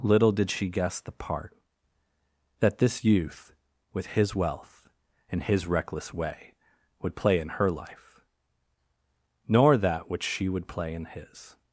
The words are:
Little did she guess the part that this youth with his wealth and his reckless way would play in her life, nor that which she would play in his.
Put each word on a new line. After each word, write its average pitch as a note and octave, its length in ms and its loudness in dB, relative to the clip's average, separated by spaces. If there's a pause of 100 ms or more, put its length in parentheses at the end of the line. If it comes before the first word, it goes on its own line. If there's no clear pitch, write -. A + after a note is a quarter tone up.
Little G#2+ 280 6
did G2+ 180 0
she - 180 -4
guess F2+ 320 -2
the - 120 -14
part - 440 -8 (1040)
that G#2 200 4
this A#2+ 260 2
youth G2 500 2 (400)
with F#2 140 -6
his G#2 260 0
wealth E2 540 -4 (420)
and F2+ 140 -4
his F#2+ 240 0
reckless E2 460 -4
way D#2+ 400 -8 (480)
would F2+ 160 -6
play F#2+ 220 2
in D#2 100 -6
her G2 200 0
life, - 520 -10 (1300)
nor B2+ 300 6
that F2+ 320 -2
which F2+ 140 -4
she - 240 -4
would F#2 200 -4
play E2 260 -8
in E2 120 -8
his. - 520 -18 (160)